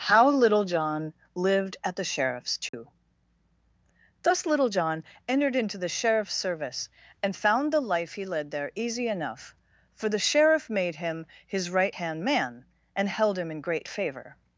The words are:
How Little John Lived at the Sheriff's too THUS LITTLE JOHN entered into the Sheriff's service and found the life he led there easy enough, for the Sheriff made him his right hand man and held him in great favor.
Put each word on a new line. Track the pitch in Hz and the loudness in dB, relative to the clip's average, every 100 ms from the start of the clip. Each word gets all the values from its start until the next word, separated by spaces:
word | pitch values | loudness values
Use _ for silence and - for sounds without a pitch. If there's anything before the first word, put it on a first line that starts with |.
How | - 214 262 | 6 6 8
Little | 285 226 208 | 6 6 6
John | 196 170 156 156 156 - _ | 4 0 0 -2 -4 -10 _
Lived | 180 185 196 190 - | -2 2 2 0 -6
at | 190 | -6
the | 185 | -4
Sheriff's | 180 - 131 123 - - | -4 0 0 -2 -6 -8
too | - 120 - _ _ _ _ _ _ _ _ _ _ _ _ _ | -8 -12 -16 _ _ _ _ _ _ _ _ _ _ _ _ _
THUS | - 359 330 | 0 2 2
LITTLE | 302 254 | 2 2
JOHN | 190 160 160 - - - | 2 0 -2 -6 -14 -2
entered | 269 285 254 | 0 2 0
into | 202 196 | -2 -4
the | 175 | -6
Sheriff's | - 226 220 202 | -2 0 0 0
service | - 190 165 135 - - _ - _ | -4 -4 -4 -6 -8 -12 _ -20 _
and | 196 | -4
found | - 214 233 294 | 0 2 2 2
the | 302 | 0
life | 240 170 170 | 2 -2 -2
he | - 190 | -8 -4
led | 165 147 | -4 -4
there | 151 143 | -6 -6
easy | - 233 226 240 | -4 -4 -2 -2
enough, | 196 143 120 - _ _ _ _ | -2 -4 -6 -16 _ _ _ _
for | _ 220 | _ -2
the | 208 | 0
Sheriff | - 294 311 320 - | 2 4 6 4 0
made | 208 180 151 | -2 -2 -2
him | 170 160 165 - _ | -4 -6 -10 -20 _
his | 196 175 | -6 -2
right | 185 196 | 0 0
hand | - 170 160 | -2 -6 -4
man | 208 277 131 120 - _ _ - | 0 0 -2 -8 -20 _ _ -4
and | 196 | -4
held | 196 214 185 | 0 0 0
him | 165 | -6
in | 156 | -6
great | 175 160 - | -4 -4 -6
favor. | - 175 135 - - _ | -6 -6 -6 -16 -20 _